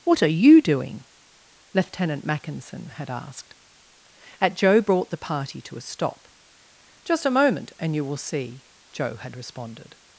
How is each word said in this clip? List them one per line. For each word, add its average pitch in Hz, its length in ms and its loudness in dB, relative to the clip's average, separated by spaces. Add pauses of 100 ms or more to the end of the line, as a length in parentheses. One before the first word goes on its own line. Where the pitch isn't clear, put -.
"What 339 200 4
are 160 40 2
you 240 340 8
doing?" 135 440 -2 (680)
Lieutenant 175 520 -2
Mackinson 139 720 -8
had 139 140 -10
asked, - 460 -12 (840)
at 175 160 2
Joe 202 260 4
brought 185 280 0
the 165 80 -6
party 139 440 -8
to - 160 -14
a 123 40 -10
stop. - 460 -8 (760)
"Just 330 220 -2
a 269 60 2
moment 254 480 2
and 160 160 -2
you 151 80 -2
will 139 140 -6
see," 131 480 -8 (260)
Joe 117 260 -6
had 120 200 -14
responded. 123 600 -16 (240)